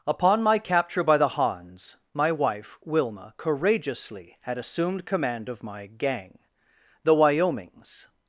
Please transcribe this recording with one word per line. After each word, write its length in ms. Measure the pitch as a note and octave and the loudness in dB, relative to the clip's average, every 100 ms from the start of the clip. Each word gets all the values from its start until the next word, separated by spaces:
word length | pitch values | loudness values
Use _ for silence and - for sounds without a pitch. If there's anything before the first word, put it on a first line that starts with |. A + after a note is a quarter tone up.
| - | -4
Upon 340 | C#3 F3+ A3 | 2 2 4
my 160 | A3 A3 | 2 0
capture 460 | - F3 F3 - | 2 0 0 -2
by 160 | D#3 D3+ | 2 4
the 80 | C#3+ | 4
Hans, 680 | - B2+ F2+ F2 F2+ - - _ | 2 0 -2 -14 -16 -16 -18 _
my 200 | D3 D#3 | -4 -2
wife, 480 | D#3 C3 G#2+ - - - | 0 -2 -2 -12 -18 -2
Wilma, 480 | D#3 B2 G#2 A2 - | 0 0 -6 -16 -8
courageously 1000 | D#3+ C#3+ F3+ A3 C#3+ A#2+ - G2+ E2+ _ | -4 0 0 0 -2 -6 -8 -12 -16 _
had 160 | - B2 | -8 -4
assumed 460 | - - F3 F#3+ | -2 0 0 -2
command 460 | - F#3+ C3+ A#2 A2 | -4 -2 -2 -4 -8
of 120 | A#2+ | -10
my 260 | G#2+ G#2 G2+ | -10 -12 -14
Gang, 500 | A2+ C#3 A#2+ F#2 - _ _ _ _ _ _ | -4 -4 -4 -8 -20 _ _ _ _ _ _
the 100 | D#3+ | 4
Wyomings. 960 | D#3 D3+ D3 F3+ B2 F2+ - - - - _ | 6 6 6 2 0 -8 -14 -10 -10 -10 _